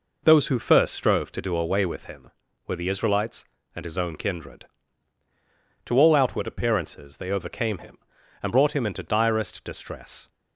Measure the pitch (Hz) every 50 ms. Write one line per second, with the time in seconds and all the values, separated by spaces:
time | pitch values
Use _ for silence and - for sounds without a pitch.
0 | _ _ _ _ _ 160 160 151 - - 131 117 - - 165 131 87 - - -
1 | - 113 101 87 76 - - - 80 95 87 82 82 82 95 104 98 87 78 -
2 | - - 78 71 64 64 _ _ _ _ _ _ _ - 95 82 87 90 98 -
3 | - 107 101 101 107 117 - - - _ _ _ _ _ _ - 80 82 80 92
4 | 90 85 80 - - 101 90 85 71 69 - - - _ _ _ _ _ _ _
5 | _ _ _ _ _ _ _ _ _ _ _ _ _ _ _ _ _ - 123 127
6 | 151 165 156 143 131 - - 110 - - _ - 120 117 110 95 80 - - -
7 | 73 71 71 - 92 92 98 98 82 85 - - 117 113 101 90 76 - - _
8 | _ _ _ _ _ _ _ _ - 101 92 127 143 143 - 143 120 104 95 -
9 | 85 _ 107 107 113 113 110 110 107 - - - _ - - - - - 80 67
10 | - - - - - _ _ _ _ _ _